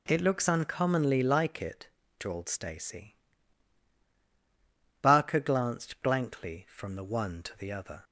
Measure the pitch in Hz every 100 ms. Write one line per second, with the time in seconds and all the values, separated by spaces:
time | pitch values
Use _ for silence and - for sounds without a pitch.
0 | - 165 180 190 - 165 156 - 180 175
1 | 143 135 127 147 160 - 85 - - _
2 | _ _ 104 87 85 - 87 80 - 87
3 | 104 _ _ _ _ _ _ _ _ _
4 | _ _ _ _ _ _ _ _ _ _
5 | 139 147 - 160 139 131 120 117 - -
6 | 147 131 117 - 90 82 - - 101 95
7 | 95 113 101 85 - - 98 101 - 76
8 | -